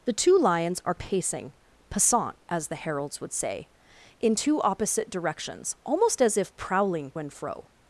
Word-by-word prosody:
The 245 - 0
two 360 - +6
lions 175 - +2
are 180 - -1
pacing, 185 -4 -3 0.4
passant 220 +3 +4
as 170 -3 -3
the 165 - -7
heralds 145 -2 -6
would - - -10
say, - - -4 0.5
in 225 -2 +3
two 290 +8 +1
opposite 215 +2 0
directions 170 -4 -5
almost 460 - +2
as 225 -4 +5
if 195 - -1
prowling 185 -8 -1
and 145 -3 -8
fro. - - -10
185 Hz, 160 wpm, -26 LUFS, 165-225 Hz, 0.5 s, two